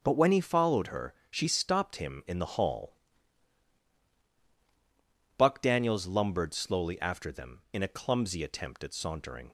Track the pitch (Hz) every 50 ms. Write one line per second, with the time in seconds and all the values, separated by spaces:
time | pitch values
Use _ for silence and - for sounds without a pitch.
0 | _ 143 131 143 160 180 196 190 170 - - 170 165 170 151 107 87 - - 65
1 | 62 64 _ _ _ _ - - - 170 - - - - 185 190 196 _ - -
2 | 82 69 67 69 - - 87 90 82 - - - 104 78 64 55 - - _ _
3 | _ _ _ _ _ _ _ _ _ _ _ _ _ _ _ _ _ _ _ _
4 | _ _ _ _ _ _ _ _ _ _ _ _ _ _ _ _ _ _ _ _
5 | _ _ _ _ _ _ _ - 131 135 - - - 127 120 123 120 117 110 101
6 | 87 90 95 104 104 101 90 90 85 78 - - - - 98 90 85 82 87 -
7 | 78 90 90 - - 78 67 - 65 62 58 - _ _ - 104 95 95 _ -
8 | - - 123 123 117 95 90 85 76 71 - - 90 69 - - 73 71 - -
9 | - 82 80 78 - - 62 60 62 -